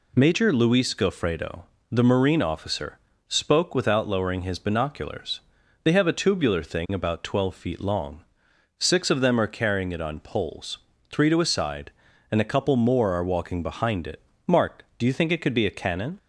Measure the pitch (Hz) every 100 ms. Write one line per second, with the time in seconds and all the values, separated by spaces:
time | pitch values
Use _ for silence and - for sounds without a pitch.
0 | _ - 143 175 226 127 117 123 123 -
1 | 95 - 87 80 - 87 - _ _ 110
2 | 123 127 135 160 85 78 - - 76 -
3 | _ _ _ - - 151 175 135 113 107
4 | 98 95 92 92 92 87 104 107 139 -
5 | 73 - - - _ _ _ _ 160 185
6 | 175 - 190 196 135 90 76 85 85 98
7 | 85 82 - 101 95 - 90 - 95 101
8 | 73 78 _ _ _ _ _ _ - 180
9 | - 147 127 120 104 - 110 98 92 85
10 | 78 78 - 110 80 - - - _ _
11 | _ - 151 165 165 - 78 73 73 _
12 | _ _ _ 110 120 139 - 127 117 127
13 | 104 87 90 90 85 87 80 - 117 98
14 | 71 - _ _ - 165 95 - _ _
15 | 120 135 160 165 147 120 101 - 98 87
16 | 120 196